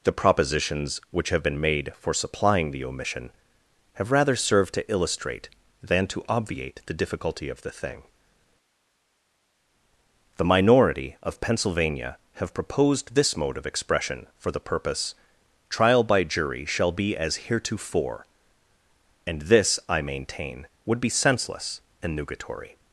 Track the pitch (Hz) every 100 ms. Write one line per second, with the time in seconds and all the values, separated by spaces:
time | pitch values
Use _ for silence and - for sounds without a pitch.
0 | - - 98 90 71 76 - 73 71 -
1 | _ 87 - 85 78 71 78 73 71 -
2 | - 78 - - 104 98 78 69 64 65
3 | - 64 62 _ _ _ _ _ _ -
4 | 101 139 143 123 - 101 92 - - 104
5 | 82 - - 60 - _ _ _ - 90
6 | 95 - - 113 110 67 65 - - 78
7 | 92 85 85 - 71 65 - - 69 -
8 | - _ _ _ _ _ _ _ _ _
9 | _ _ _ _ _ _ _ _ _ _
10 | _ _ _ - 87 92 98 131 95 69
11 | 67 - - - - 113 104 85 80 69
12 | 62 - _ - 92 - - - 143 139
13 | - 120 143 - 71 65 73 - - 80
14 | - 64 - _ 90 76 - 80 73 73
15 | - - _ _ _ _ _ - 113 123
16 | 107 101 82 87 73 64 65 - 90 87
17 | 101 - 80 - - 117 - 110 - 90
18 | 65 55 - _ _ _ _ _ _ _
19 | _ _ - 80 78 113 92 - - 82
20 | 71 69 65 - 73 62 71 _ - 120
21 | 120 - 143 123 - - - - _ _
22 | 87 76 71 - - 52 - - _